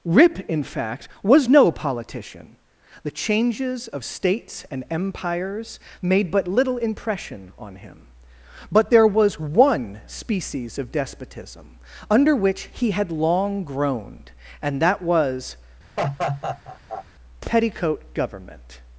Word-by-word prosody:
Rip, 210 - +5
in 155 -3 -1
fact, 115 -1 -7
was 265 +6 +6
no 270 - +8
politician; 130 -7 -8 0.5
the 150 - -5
changes 240 - -1
of - - -9
states 190 +4 -3
and 130 -1 -6
empires 190 +4 -5 0.2
made 185 0 +2
but 195 -3 +1
little 250 +6 +1
impression 215 - -5
on 100 -3 -14
him; 95 - -20 0.6
but 215 +1 +4
there 225 -2 +8
was 210 -3 +2
one 155 - +2
species 145 - -6
of 130 -3 -6
despotism 135 - -9 0.3
under 280 +8 +6
which 195 -6 0
he 240 -4 -1
had 205 -2 -2
long 180 +5 0
groaned, 135 - -5 0.3
and 145 0 -3
that 180 +3 +3
was, 135 - 0 1.8
petticoat 180 - -1
government. - - -8
180 Hz, 115 wpm, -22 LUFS, 140-220 Hz, 1.8 s, no